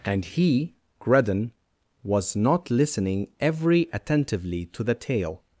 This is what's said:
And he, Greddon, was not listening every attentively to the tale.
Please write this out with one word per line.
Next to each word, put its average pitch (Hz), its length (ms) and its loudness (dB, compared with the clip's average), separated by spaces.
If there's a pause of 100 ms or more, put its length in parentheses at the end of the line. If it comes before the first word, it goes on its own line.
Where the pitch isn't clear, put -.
And 98 200 -2
he, 165 480 0 (260)
Greddon, 113 520 2 (520)
was 101 320 -2
not 131 360 2
listening 101 560 0 (120)
every 165 540 2
attentively 90 720 -2
to - 160 -8
the 120 120 0
tale. 92 460 -4 (180)